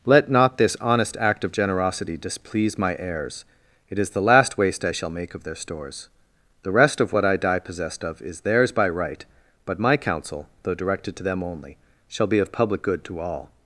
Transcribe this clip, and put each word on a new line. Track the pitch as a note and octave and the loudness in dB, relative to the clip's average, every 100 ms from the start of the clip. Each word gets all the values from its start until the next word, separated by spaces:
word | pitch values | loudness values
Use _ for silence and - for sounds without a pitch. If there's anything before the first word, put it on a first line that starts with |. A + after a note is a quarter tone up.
Let | - C#3+ C3+ | 6 4 6
not | C3 B2+ - | 4 4 4
this | A2 - | 0 2
honest | A#2 A#2 G#2+ - | 0 2 0 0
act | A2 G#2+ | 0 0
of | F#2 | -4
generosity | G2 G2+ F#2 F#2 - F#2+ E2 | -2 0 0 0 -2 -8 -8
displease | - - - G#2+ G#2+ | -8 -10 -6 -2 -2
my | G2 F#2 F2 | 0 -2 -2
heirs; | F2+ D#2+ C2 - - _ _ _ _ | -6 -6 -8 -10 -20 _ _ _ _
it | G2 | -4
is | G2 | -2
the | G2+ | 0
last | G2+ B2+ C3 - | 6 8 6 0
waste | F#2+ - | 0 0
I | F#2 | -6
shall | E2 E2+ | -4 -8
make | E2+ F2 | -8 -10
of | E2+ | -10
their | D2+ | -12
stores: | D#2+ - E2 C#2 - - _ _ _ _ _ | -12 -10 -10 -10 -14 -20 _ _ _ _ _
the | G2 | 0
rest | G#2 C#3+ - | 4 4 4
of | A2 | 0
what | G#2 | 2
I | G2 F#2+ | 2 2
die | F#2 F#2 | 0 -2
possessed | - E2+ E2 - | -4 -8 -8 -6
of | E2+ D#2+ | -10 -10
is | - E2 | -12 -6
theirs | G2+ A2+ B2 | 0 2 4
by | - G2 | 2 0
right, | E2+ D#2+ C#2 - _ _ _ | 0 -4 -6 -16 _ _ _
but | - F#2 | -8 -2
my | A#2 C#3+ | 0 0
counsel, | - E2 - D2 D2 _ | 0 -4 -6 -12 -12 _
though | F#2+ | -6
directed | F2 F#2+ G2 - F2 | -4 -2 -2 -6 -6
to | |
them | F#2 F#2 | -4 -4
only, | F2+ E2 C#2 - _ _ _ | -6 -8 -14 -20 _ _ _
shall | - | -2
be | G#2 G#2+ | 2 2
of | F#2+ | 2
public | - A2 G2 | 0 0 0
good | - F2 | -2 -4
to | - F2 | -6 -8
all. | F2 D#2 C2 _ | -6 -8 -10 _